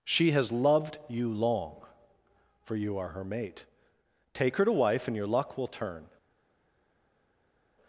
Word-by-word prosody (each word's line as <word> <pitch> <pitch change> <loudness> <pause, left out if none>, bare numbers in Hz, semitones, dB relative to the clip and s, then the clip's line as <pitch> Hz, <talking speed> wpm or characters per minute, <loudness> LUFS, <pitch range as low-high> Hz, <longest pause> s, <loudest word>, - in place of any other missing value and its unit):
She 165 -1 +5
has 135 -6 +2
loved 150 +5 +3
you 120 -1 -3
long, 115 +2 -1 0.8
for 110 - -6
you 105 -2 -3
are 90 -2 -5
her 95 - -9
mate. 100 -2 -7 0.7
Take 130 -2 0
her 195 - +5
to 230 - +4
wife, 130 - +2
and 115 - -2
your 100 -1 -3
luck 125 +7 0
will 130 -2 -3
turn.' 90 -11 -9
120 Hz, 145 wpm, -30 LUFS, 105-140 Hz, 0.8 s, She